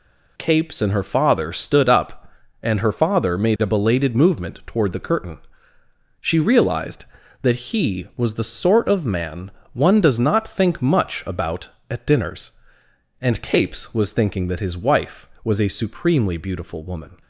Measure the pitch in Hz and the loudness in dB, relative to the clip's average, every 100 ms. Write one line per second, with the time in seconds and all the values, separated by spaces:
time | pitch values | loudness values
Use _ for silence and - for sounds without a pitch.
0 | _ _ _ - - 160 165 - 104 101 | _ _ _ -8 0 2 0 -2 0 0
1 | 92 127 147 123 80 - - 143 135 110 | 0 0 2 2 0 -6 2 2 4 2
2 | - - - - _ _ 113 107 110 - | 2 -12 -20 -20 _ _ -2 0 0 2
3 | 165 202 101 90 113 107 104 104 107 127 | 2 2 2 0 0 0 0 2 2 2
4 | 135 117 170 139 87 - - 120 104 90 | 0 2 2 2 -6 -10 -8 -2 -2 -4
5 | - 165 85 78 - - _ _ _ _ | -4 -4 -4 -14 -18 -20 _ _ _ _
6 | _ _ - 165 160 247 101 82 80 - | _ _ -2 0 4 4 4 0 -6 -12
7 | - - - _ 131 123 - 220 143 92 | -20 -20 -20 _ -2 0 -4 -2 0 -2
8 | 90 - 120 110 110 - 175 220 - 196 | -8 -4 -4 -2 -6 0 2 2 2 0
9 | 139 90 82 80 98 - - 120 156 214 | 0 -2 -4 -8 -12 -16 -16 0 4 6
10 | 170 117 131 214 - - 185 - 127 175 | 4 4 2 0 -4 0 0 2 2 2
11 | - - - 90 82 87 - _ _ 117 | 0 -6 -8 -6 -4 -6 -10 _ _ -8
12 | - 143 85 90 - _ _ _ _ _ | 0 2 0 -8 -14 _ _ _ _ _
13 | _ _ 131 110 - 175 95 - - 113 | _ _ -2 -2 0 0 0 -6 -6 -2
14 | 104 - 104 95 90 90 98 87 113 147 | 0 0 0 0 -4 -4 -4 -2 0 0
15 | - - - - 113 104 101 - 110 - | 0 -14 -20 -8 -2 0 0 0 -6 -2
16 | 170 160 101 85 92 87 82 82 80 87 | 0 2 0 -2 -6 -8 -8 -10 -8 -10
17 | 78 - | -10 -20